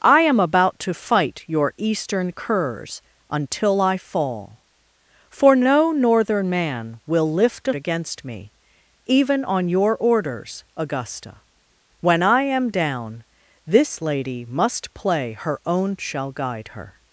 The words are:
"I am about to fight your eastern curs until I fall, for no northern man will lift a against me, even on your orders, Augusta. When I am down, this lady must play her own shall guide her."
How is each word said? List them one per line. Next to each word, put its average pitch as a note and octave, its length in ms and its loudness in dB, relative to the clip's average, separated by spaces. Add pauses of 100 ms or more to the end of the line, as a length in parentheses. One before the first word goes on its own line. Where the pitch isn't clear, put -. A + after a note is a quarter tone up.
"I C#4+ 200 6
am D4 180 4
about F3+ 400 2
to F#3 160 -6
fight F3 520 0
your D3+ 300 0
eastern G3+ 540 -4
curs E3+ 720 -4 (260)
until G3 500 0
I F#3+ 180 2
fall, A#2+ 640 -6 (680)
for C4+ 260 6
no C#4+ 360 4
northern A3+ 580 2
man B2+ 560 -4
will D#3 260 0
lift G3+ 360 0
a C4 60 0
against E3 500 -6
me, G#2+ 300 -12 (500)
even C4+ 400 2
on F#3 240 0
your G3 300 2
orders, E3+ 640 -2 (120)
Augusta. C#3 680 -8 (580)
When E3+ 220 4
I A#3 220 4
am C4 260 -2
down, B2 540 -4 (420)
this G#3+ 340 4
lady C3 460 -4
must D#3 480 -2
play C#3+ 400 -2
her C#3 320 -4
own F#3 340 0
shall C3+ 320 -6
guide B2+ 380 -8
her." G2+ 300 -16 (140)